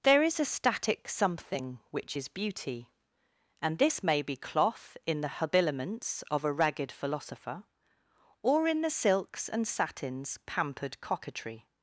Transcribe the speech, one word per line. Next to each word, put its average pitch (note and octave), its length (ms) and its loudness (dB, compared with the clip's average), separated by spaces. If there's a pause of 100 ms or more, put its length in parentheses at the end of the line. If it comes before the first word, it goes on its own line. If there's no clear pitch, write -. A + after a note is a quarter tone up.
There C#4 200 8
is D#4+ 160 2
a D4+ 60 2
static - 640 0
something C#3 680 -2 (140)
which - 260 -4
is C#3 140 -4
beauty, D3 600 -6 (720)
and D#3+ 180 0
this D4+ 220 4
may D#3 200 2
be C#3 160 -4
cloth - 580 0 (100)
in D#3 140 0
the D3 80 -2
habiliments E3 1040 0
of D3 140 0
a D3 80 2
ragged D3 360 2
philosopher C#3+ 760 -6 (760)
or D4+ 240 4
in D#4 160 2
the D#4+ 80 0
silks - 600 0
and A3+ 180 -2
satins C3+ 760 -4
pampered C#3+ 560 -4
coquetry. - 680 -6 (160)